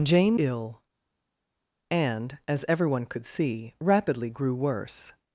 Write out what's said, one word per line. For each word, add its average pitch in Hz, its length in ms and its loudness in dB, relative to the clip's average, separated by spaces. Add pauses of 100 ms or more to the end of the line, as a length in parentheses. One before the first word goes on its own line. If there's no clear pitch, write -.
Jane 185 340 6
ill, 117 440 -2 (1080)
and, 131 480 0 (100)
as 147 180 -2
everyone 156 400 0
could 117 200 -8
see, 113 540 -4
rapidly 160 500 2
grew 127 240 -2
worse. 123 580 -4 (220)